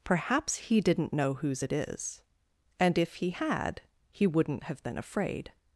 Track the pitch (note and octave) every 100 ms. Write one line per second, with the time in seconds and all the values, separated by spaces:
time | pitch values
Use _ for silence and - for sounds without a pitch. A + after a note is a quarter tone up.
0 | - F3 - C4+ - - - A3 F#3 G3
1 | D3+ D3 C#3 C3+ D3 C3 C3+ C#3+ - -
2 | - - _ _ _ _ _ - F3+ E3+
3 | E3+ - F3+ F3+ D#4 G3+ - - _ _
4 | _ - G3+ D#3 D#3 C#3+ - D3 - -
5 | - - F#3 - - _ _